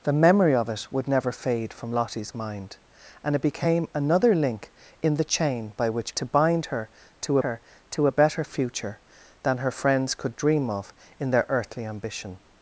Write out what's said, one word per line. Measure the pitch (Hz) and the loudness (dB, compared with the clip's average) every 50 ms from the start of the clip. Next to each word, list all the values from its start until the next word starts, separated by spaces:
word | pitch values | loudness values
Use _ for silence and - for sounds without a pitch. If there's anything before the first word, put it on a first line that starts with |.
| _ | _
The | 151 143 | 0 2
memory | 151 160 170 190 202 190 160 135 | 6 6 6 6 6 6 6 4
of | 120 113 | 4 2
it | 117 110 107 - - | 0 -4 -6 -8 -4
would | - 135 127 | -4 -4 0
never | 139 139 131 127 127 | 2 0 2 0 0
fade | 120 - - 135 120 117 113 110 - | -6 -2 -2 -2 0 0 -2 -6 -8
from | - - 117 | -10 -8 -4
Lottie's | 117 117 117 110 - 117 107 - - | -2 -2 -2 -2 -4 -8 -8 -8 -8
mind; | 117 110 110 104 101 95 95 - _ _ _ _ - - - - - - | -8 -8 -6 -8 -8 -10 -12 -16 _ _ _ _ -20 -20 -20 -20 -8 -4
and | 147 143 | -2 -2
it | 143 | 0
became | - 151 - - 175 170 165 170 165 - - | 0 -2 -2 0 0 0 2 0 -2 -4 -4
another | 151 143 147 165 185 233 240 202 | -2 0 2 2 4 4 4 4
link | 165 151 131 113 104 - - _ - - - - _ - | 4 2 0 -2 -6 -12 -18 _ -20 -20 -20 -10 _ 0
in | 160 151 | 0 0
the | 147 156 | 0 0
chain | - - - 165 147 127 120 110 107 - | -2 -2 -2 0 -2 -2 -4 -6 -10 -4
by | - 120 113 | -2 -2 0
which | 110 120 110 - - | 0 -2 -4 -6 -6
To | - 139 | -8 -6
bind | 123 - 143 156 165 170 170 156 | 0 2 4 4 4 2 0 -2
her | - 143 117 110 - _ - - - _ _ | -4 -6 -6 -6 -8 _ -20 -20 -20 _ _
to | - - 143 135 | -4 0 0 2
her | 127 135 117 113 _ - - - _ _ | 2 0 -4 -6 _ -20 -20 -20 _ _
to | - - 147 | -2 2 2
a | 139 | 2
better | 127 - 147 156 - - 151 | 4 4 4 4 2 -4 -8
future | - - - 131 123 - - - 101 107 - _ _ - - - - _ _ | -6 -4 -4 -4 -4 -4 -8 -8 -8 -10 -12 _ _ -20 -20 -20 -20 _ _
than | - 135 131 | -2 -2 0
her | 123 135 131 | 0 -2 -4
friends | - - - 139 135 135 131 131 - | -4 0 2 2 2 2 0 -2 -6
could | - - 131 117 | -6 -6 -8 -6
dream | - - 151 156 151 135 117 | 0 0 2 2 2 0 -2
of | 104 101 98 - _ _ - - - _ | -4 -6 -8 -10 _ _ -20 -20 -10 _
in | 143 131 | -2 2
their | 127 120 - - | 2 2 2 2
earthly | 135 123 107 - - 123 113 | -2 -2 -2 -4 -10 -10 -8
ambition. | 110 107 104 - 110 - - - 101 90 95 _ _ _ _ | -8 -8 -8 -8 -8 -8 -8 -12 -12 -14 -14 _ _ _ _